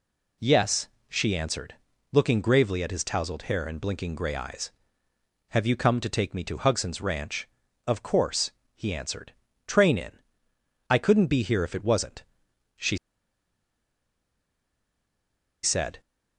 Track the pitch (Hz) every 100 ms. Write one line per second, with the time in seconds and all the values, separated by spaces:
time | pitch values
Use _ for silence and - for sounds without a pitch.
0 | _ _ _ _ 113 139 95 - - _
1 | _ - 110 90 78 - - - _ _
2 | _ 139 143 113 113 131 110 90 85 87
3 | - 95 80 76 - 98 78 80 98 95
4 | 87 76 80 69 65 - - _ _ _
5 | _ _ _ _ _ 117 110 120 127 120
6 | 113 - 98 95 85 78 135 123 92 80
7 | 98 76 73 - - _ _ _ - 113
8 | - 190 87 - - _ _ _ 110 78
9 | 65 - - _ _ _ - - 190 107
10 | 60 _ _ _ _ _ _ _ _ 127
11 | - 214 170 135 110 107 82 92 101 110
12 | - - _ _ _ _ _ _ - 101
13 | _ _ _ _ _ _ _ _ _ _
14 | _ _ _ _ _ _ _ _ _ _
15 | _ _ _ _ _ _ - 90 67 -
16 | _ _ _